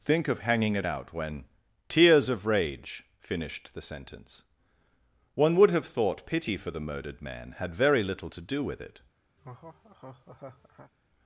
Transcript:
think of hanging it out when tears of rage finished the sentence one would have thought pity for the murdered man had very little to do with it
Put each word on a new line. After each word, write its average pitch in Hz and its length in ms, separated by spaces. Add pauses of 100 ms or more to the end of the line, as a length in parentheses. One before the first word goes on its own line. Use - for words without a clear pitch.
think 160 260
of 127 120
hanging 110 360
it 95 120
out 71 280
when 78 300 (460)
tears 156 400
of 104 180
rage 82 560 (160)
finished - 540
the 95 80
sentence 65 640 (920)
one 160 220
would 202 140
have 170 140
thought 98 420
pity 165 280
for 87 160
the 76 160
murdered 71 340
man 64 360
had 87 180
very 127 300
little 92 240
to 87 120
do 135 220
with 80 180
it - 200 (2250)